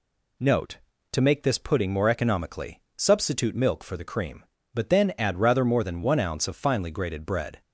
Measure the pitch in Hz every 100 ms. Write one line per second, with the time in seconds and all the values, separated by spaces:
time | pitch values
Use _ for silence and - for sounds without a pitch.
0 | _ _ _ _ 131 104 - - _ _
1 | _ - 131 147 139 - - 135 95 98
2 | 107 117 117 95 80 - 71 - _ -
3 | - 208 - 139 113 117 127 80 - 85
4 | 82 - 82 62 _ _ _ 113 107 190
5 | 202 - 107 87 113 123 123 120 95 85
6 | 104 151 90 78 - - 143 120 87 82
7 | 90 78 80 92 76 - _